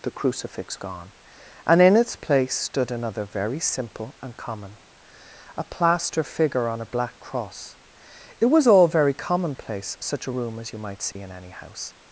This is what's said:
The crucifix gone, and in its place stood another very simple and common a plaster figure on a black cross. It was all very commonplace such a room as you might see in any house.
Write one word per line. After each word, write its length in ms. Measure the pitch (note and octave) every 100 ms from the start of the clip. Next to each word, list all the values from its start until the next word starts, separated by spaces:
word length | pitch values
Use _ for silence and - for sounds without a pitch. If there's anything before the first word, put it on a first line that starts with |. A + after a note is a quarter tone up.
The 80 | B2
crucifix 680 | - C3 - - - F#2 -
gone, 360 | F#2+ F2+ F2+ - - - - - -
and 140 | E3+
in 160 | F#3 G#3+
its 200 | A#3 -
place 380 | - C#3 C3
stood 360 | - - - B2+
another 340 | A#2+ A#2 G#2+
very 340 | G2+ G2+ G#2 D3+
simple 580 | - - A#2+ - A2+ -
and 160 | C3 A2+
common 400 | - G#2+ G2 G#2+ - - - - - - - -
a 80 |
plaster 580 | - - E3+ F3 - -
figure 460 | D3 - D#3 C3 A#2
on 120 | A#2
a 60 | A2+
black 320 | A#2+ A#2+ -
cross. 580 | - B2+ G2+ - - - - - - - - -
It 80 | B3
was 200 | D#4 B3+
all 200 | G3 E3+
very 260 | E3 C#3+
commonplace 840 | C#3 - F3+ F3 C3 - G2+ - -
such 260 | - C#3 -
a 40 |
room 320 | B2+ A#2+ A2+
as 120 | A2+
you 60 | A2
might 240 | G#2+ G2
see 180 | - G2
in 120 | F#2+
any 180 | F#2 F2+
house. 440 | - D#2 G2+ - - -